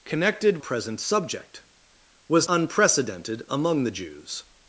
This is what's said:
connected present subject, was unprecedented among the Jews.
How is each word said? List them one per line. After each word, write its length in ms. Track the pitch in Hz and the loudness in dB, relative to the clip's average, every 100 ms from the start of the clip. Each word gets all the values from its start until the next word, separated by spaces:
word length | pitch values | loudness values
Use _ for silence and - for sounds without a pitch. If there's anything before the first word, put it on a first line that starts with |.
connected 560 | - 160 190 208 208 170 | -4 0 0 2 2 2
present 420 | - 123 110 107 | -4 -4 -4 -6
subject, 640 | - 208 151 92 - - _ _ _ _ _ _ - | -2 -2 -2 -8 -10 -20 _ _ _ _ _ _ 2
was 200 | 160 160 | 2 4
unprecedented 920 | 175 165 - 208 - 117 92 87 113 - | 2 2 4 4 4 -2 -6 -8 -8 -4
among 360 | 139 165 156 | -2 0 2
the 60 | 120 | 0
Jews. 520 | 92 85 73 - - - _ | -4 -10 -12 -12 -14 -14 _